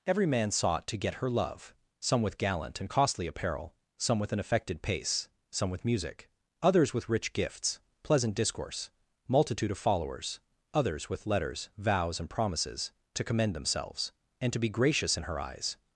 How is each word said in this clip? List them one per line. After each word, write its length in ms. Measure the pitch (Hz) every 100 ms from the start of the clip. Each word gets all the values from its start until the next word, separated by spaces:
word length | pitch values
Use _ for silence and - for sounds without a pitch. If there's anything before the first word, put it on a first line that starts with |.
| -
Every 180 | 185
man 240 | 180 123 107
sought 380 | - 95 80 -
to 100 | 104
get 180 | 95
her 140 | - 131
love, 460 | 120 90 - - _ _ _
some 240 | - 127
with 160 | 104 -
gallant 420 | 101 90 60 -
and 80 | 98
costly 400 | - 139 - 85
apparel, 480 | - 95 76 82 _ _ _
some 220 | - 110
with 120 | 104
an 80 | 104
affected 420 | - 113 - 85
pace, 480 | - 82 - - - _ _
some 200 | - 95
with 120 | 92
music, 460 | 117 117 80 - - _ _ _
others 300 | 175 185 139
with 160 | 120 -
rich 240 | 113 -
gifts, 480 | - 87 - - - _ _
pleasant 300 | - 147 117
discourse, 580 | 101 110 - 69 - - _ _ _ -
multitude 460 | 131 151 110 104
of 60 | 95
followers; 600 | 113 92 73 65 - - _ _ _
others 360 | 156 117 76 -
with 180 | 95 107
letters, 420 | 101 76 71 - -
vows, 440 | 104 98 85 82
and 80 | 82
promises, 640 | - 110 80 - 57 - _ _
to 100 | -
commend 320 | 120 117 110 87
themselves, 560 | 64 - - - - _ _ _
and 120 | 127
to 60 | 117
be 100 | 113
gracious 480 | 107 135 147 85 -
in 80 |
her 160 | 80 73
eyes. 380 | 69 - - - _